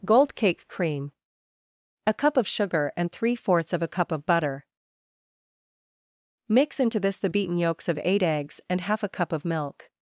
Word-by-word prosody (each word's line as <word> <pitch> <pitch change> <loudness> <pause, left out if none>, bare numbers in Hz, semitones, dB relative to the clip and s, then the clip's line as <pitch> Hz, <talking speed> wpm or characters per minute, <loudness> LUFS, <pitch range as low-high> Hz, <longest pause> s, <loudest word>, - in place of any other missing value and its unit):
Gold 245 +8 +5
Cake 195 -7 0
Cream 145 -5 -3 1.0
a 215 - +4
cup 295 +4 +2
of 250 -7 +3
sugar 170 -8 +1
and 175 0 -1
three 235 +1 0
fourths 175 -7 +1
of 170 -1 0
a - - 0
cup 175 +1 -2
of 155 -2 -3
butter. 150 -5 +1 1.8
Mix 265 +5 +3
into 230 -3 +3
this 195 0 0
the 195 - 0
beaten 180 -2 -1
yolks 165 -2 -1
of 165 -4 0
eight 195 +2 +2
eggs 150 -4 -1
and 180 0 -1
half 210 +4 -2
a 205 - -1
cup 175 -2 -3
of 160 -1 -3
milk. 155 -4 -4
180 Hz, 180 wpm, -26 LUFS, 165-210 Hz, 1.8 s, Gold